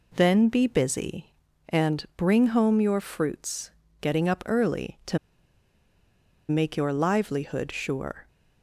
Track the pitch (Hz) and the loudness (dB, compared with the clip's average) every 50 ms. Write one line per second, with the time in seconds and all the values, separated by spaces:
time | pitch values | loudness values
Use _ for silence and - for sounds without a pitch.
0 | _ _ - - 180 180 185 208 226 226 226 247 254 247 - 160 170 170 - - | _ _ 0 2 4 6 6 6 4 4 4 2 0 2 2 0 0 0 -2 -6
1 | - - - 185 - _ _ _ _ _ _ _ _ - - 160 160 156 156 147 | -6 -8 -10 -14 -16 _ _ _ _ _ _ _ _ -2 0 0 2 2 0 -4
2 | - _ _ - 175 180 208 233 247 233 226 233 220 220 220 214 214 202 202 202 | -6 _ _ -2 0 2 4 4 4 4 2 2 2 4 2 2 2 0 -2 -2
3 | - - - - 160 143 - _ - - - - - - _ _ _ _ _ _ | -6 -8 -4 -4 -4 -4 -4 _ -10 -10 -10 -10 -12 -16 _ _ _ _ _ _
4 | - 147 147 160 165 180 185 - - - 226 240 240 175 - - 64 - - _ | -4 -2 0 0 0 0 -2 -2 -2 -2 0 0 0 0 -2 -4 -6 -10 -12 _
5 | _ - - - _ _ _ _ _ _ _ _ _ _ _ _ _ _ _ _ | _ -4 -4 -4 _ _ _ _ _ _ _ _ _ _ _ _ _ _ _ _
6 | _ _ _ _ _ _ _ _ _ - 151 156 156 156 - 156 147 143 139 139 | _ _ _ _ _ _ _ _ _ -2 0 0 0 0 -2 -2 -2 -2 0 0
7 | 160 180 202 214 202 - 139 143 139 - - 131 117 - - - - - 139 135 | 0 0 0 0 -2 -2 -6 -6 -6 -6 -6 -6 -6 -6 -8 -8 -6 -6 -6 -4
8 | - - - - - _ _ _ _ _ _ _ | -6 -8 -10 -12 -18 _ _ _ _ _ _ _